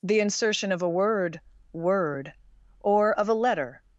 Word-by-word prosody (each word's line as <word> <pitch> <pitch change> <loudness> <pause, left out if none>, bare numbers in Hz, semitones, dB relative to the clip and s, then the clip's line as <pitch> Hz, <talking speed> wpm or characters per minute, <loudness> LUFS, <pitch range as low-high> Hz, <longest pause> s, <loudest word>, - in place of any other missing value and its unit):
The 210 +3 +3
insertion 210 -1 0
of 180 -1 -1
a 180 - 0
word 180 -2 0 0.3
word 165 -5 -2 0.5
or 210 +1 +3
of 210 0 0
a 225 - +3
letter. 240 +3 -1
200 Hz, 150 wpm, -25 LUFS, 175-215 Hz, 0.5 s, The